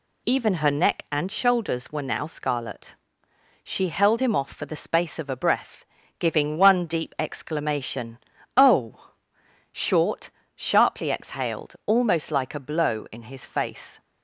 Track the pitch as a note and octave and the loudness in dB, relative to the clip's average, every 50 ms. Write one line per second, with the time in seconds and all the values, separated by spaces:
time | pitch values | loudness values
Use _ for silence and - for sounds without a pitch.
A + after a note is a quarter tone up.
0 | _ _ _ _ _ - B3+ C4+ A#3 A3 F#3 D3+ D3+ D3 C#3+ C#3+ E3+ G#3 - - | _ _ _ _ _ 0 0 2 2 0 0 2 0 0 2 2 2 0 0 -2
1 | - _ - C#3+ E3 F#3+ - - - B3 B3 A#3+ G3+ D#3+ B2+ B2 - - - D3+ | -10 _ -4 -4 -2 -4 -6 0 0 0 0 0 0 -2 -4 -4 -4 -6 -6 -6
2 | C#3 C3 A2 - C#3 E3 - - - C3+ B2 A#2+ A#2 A2+ - - - - - _ | -4 -2 -4 -4 -4 -8 -8 -4 -2 0 0 0 -2 -6 -8 -10 -14 -20 -20 _
3 | _ _ _ _ _ _ _ _ _ _ _ _ _ - - - F#3+ F3 D3+ - | _ _ _ _ _ _ _ _ _ _ _ _ _ -10 -2 -2 -2 -2 2 4
4 | G3+ G#3 A3 A3+ C4 B3 G3+ C#3+ C3+ - - - D#3 C#3+ D#3 - - - - E3+ | 4 4 4 2 2 0 2 0 -2 -4 -8 -10 -8 -8 -6 -8 -4 0 0 0
5 | F3 - - - C#3+ C3+ C3 B2+ - E3+ C3 - - - - - - _ _ _ | 0 0 -6 -8 -4 -6 -6 -2 0 0 0 0 -4 -18 -20 -20 -20 _ _ _
6 | _ _ _ _ - E3 - D#3 D3 D3 D3+ D#3+ F#3+ G3 F#3+ F3+ F3 D3+ F3 D#3+ | _ _ _ _ -2 2 2 2 0 0 2 6 6 6 6 4 0 0 -2 -2
7 | D#3 - - - D#3 - - - - - D#3+ D3+ D3 D3+ D3 C#3+ C3 - - C3 | -2 -4 -4 -6 -6 -4 -6 -10 -6 -4 -4 -2 -2 -2 -2 -2 -4 -4 -6 -6
8 | A#2 A#2 A2+ - _ _ _ _ - _ _ - C4+ C4+ G3+ C#3 A#2 A2 - - | -6 -6 -10 -16 _ _ _ _ -20 _ _ 6 6 8 6 4 2 -4 -14 -20
9 | - - _ _ _ _ _ _ _ _ _ _ _ _ _ - - - F#3+ E3 | -20 -20 _ _ _ _ _ _ _ _ _ _ _ _ _ -6 -2 2 4 4
10 | E3 G3+ - - - - _ _ _ _ _ - - - - G3+ A#3+ - _ - | 2 2 -2 -6 -10 -16 _ _ _ _ _ -8 -4 2 4 4 4 4 _ -4
11 | F3+ D3 C3 - - - - C3+ C3 A#2 A2+ - - - - - _ - A3 A#3+ | -4 -4 -4 -4 -6 -10 -6 -4 -4 -4 -4 -6 -8 -12 -18 -10 _ 0 2 2
12 | B3 A3+ F3+ D#3+ - - D#3 C#3 C3 - - D3 C3 B2+ D3+ E3 D#3+ C3 A2+ A2 | 4 2 2 0 0 0 0 0 0 -2 -6 -8 -6 -4 0 2 2 2 0 -2
13 | G#2+ - - A#2+ A2+ A2+ C3+ C3 - - - D3 B2+ A#2 A2 - - - - - | -6 -10 -14 -14 -12 -12 -12 -12 -12 -4 -2 -2 -2 -2 -6 -12 -14 -14 -16 -18
14 | _ _ _ _ | _ _ _ _